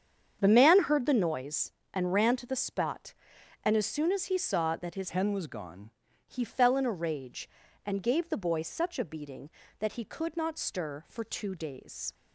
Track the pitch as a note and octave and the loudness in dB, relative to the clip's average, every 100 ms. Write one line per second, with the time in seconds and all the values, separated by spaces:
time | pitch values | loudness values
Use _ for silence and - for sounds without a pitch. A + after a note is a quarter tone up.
0 | _ _ _ _ G3 A3 C#4 F#4+ D4+ D4 | _ _ _ _ 6 8 10 8 6 2
1 | B3 B3+ E3+ C#3 C3+ - - _ _ F#3+ | 4 2 2 -2 -4 -6 -8 _ _ -2
2 | F3+ F#3+ A3 B3 A#3+ C4 - - D#3+ - | 0 4 4 2 -2 -6 -4 -2 -4 -4
3 | - _ _ - - - A3 A3 G#3+ - | -14 _ _ -20 -20 -4 2 2 0 0
4 | E4 G4 - F#4 - F3+ D#3+ D#3+ F3 F#3+ | 0 0 0 -4 0 0 0 -2 -6 -6
5 | F#3 F#3 G3+ G3+ D3+ A2+ F2+ F2 G#2+ _ | -4 0 0 -2 -4 -8 -10 -12 -16 _
6 | _ _ _ - A#3 - B3 C4+ C4 F3 | _ _ _ -6 -6 2 4 4 0 -2
7 | E3 D3 C3 - - _ - _ - G3 | -2 -4 -8 -14 -16 _ -20 _ -6 -2
8 | G3 D4 E4 B3 F3 D#3+ E3 - D#4+ - | 0 0 0 -2 0 -2 -2 -4 -4 -4
9 | D#3 D#3 C#3+ C3 C#3 - - _ G#3+ A#3 | -6 -6 -8 -10 -14 -18 -20 _ -6 -4
10 | A3 - D#4+ E4 D#4+ D#4 - F#3 D#3 C#3+ | -10 -6 -4 -2 -4 -4 -6 -4 -6 -8
11 | - - A3 - G3+ F#3+ D#3 C3+ - - | -10 -10 -8 -6 -6 -6 -8 -8 -14 -12
12 | - - _ | -12 -14 _